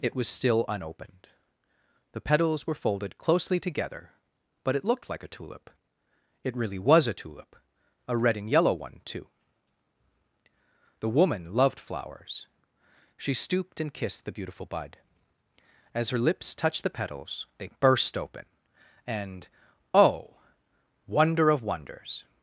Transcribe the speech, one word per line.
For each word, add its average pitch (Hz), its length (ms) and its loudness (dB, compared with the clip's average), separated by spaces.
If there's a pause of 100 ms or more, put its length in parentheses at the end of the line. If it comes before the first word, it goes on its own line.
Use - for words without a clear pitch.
It 127 140 -2
was 123 120 0
still 117 400 2
unopened. 87 600 -10 (840)
The 107 80 -6
petals 156 440 2
were 156 100 -2
folded 101 440 -4
closely 175 400 0
together, 87 520 -8 (520)
but 131 120 0
it 139 80 -2
looked - 260 -4
like 80 140 -8
a 90 40 -14
tulip. - 420 -14 (720)
It 127 140 -4
really 101 220 -4
was 135 280 6
a 107 60 -2
tulip, - 420 -14 (520)
a 120 100 -2
red 117 180 2
and 107 140 -8
yellow 143 240 4
one, 73 320 -10
too. - 220 -10 (1700)
The 113 100 -2
woman 110 440 2
loved 127 260 2
flowers. - 680 -10 (680)
She - 200 -2
stooped - 440 -2
and 156 140 -4
kissed - 320 -2
the 107 60 -6
beautiful 92 340 -10
bud. 78 320 -8 (960)
As 120 160 0
her 127 100 0
lips 139 360 0
touched - 280 -2
the - 60 -2
petals, - 560 -8 (120)
they - 140 -10 (100)
burst 131 360 4
open, - 280 -8 (640)
and 98 420 -6 (440)
oh! 110 440 4 (680)
wonder 156 440 4
of 139 120 0
wonders! 82 640 -8 (180)